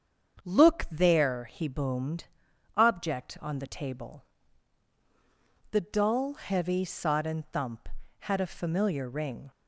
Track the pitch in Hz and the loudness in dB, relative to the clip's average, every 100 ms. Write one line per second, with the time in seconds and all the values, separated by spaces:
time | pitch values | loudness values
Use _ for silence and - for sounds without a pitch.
0 | _ _ _ - 180 196 330 330 - 151 | _ _ _ -16 0 8 8 6 -6 4
1 | 180 165 139 123 120 - 151 131 135 127 | 6 6 4 0 -10 -6 -4 -2 -2 -2
2 | 135 165 - _ _ _ _ - 233 185 | -2 -6 -10 _ _ _ _ 2 2 2
3 | 165 127 - - 151 143 139 - 139 131 | -4 -6 -8 -10 -6 -6 -8 -6 -6 -6
4 | 120 131 _ _ _ _ _ _ _ _ | -12 -14 _ _ _ _ _ _ _ _
5 | _ _ _ _ _ _ - 214 175 214 | _ _ _ _ _ _ -2 -2 0 0
6 | 208 240 277 285 - 196 170 180 185 - | 2 2 -2 -6 -2 -2 0 -2 -2 -2
7 | 165 151 156 160 - 156 127 113 - - | 0 0 0 -4 -4 -4 -4 -6 -4 -4
8 | - _ - 196 185 - 165 175 208 143 | -6 _ -4 -2 -2 -4 -2 0 0 0
9 | 127 135 151 120 135 _ | -4 -4 -4 -6 -12 _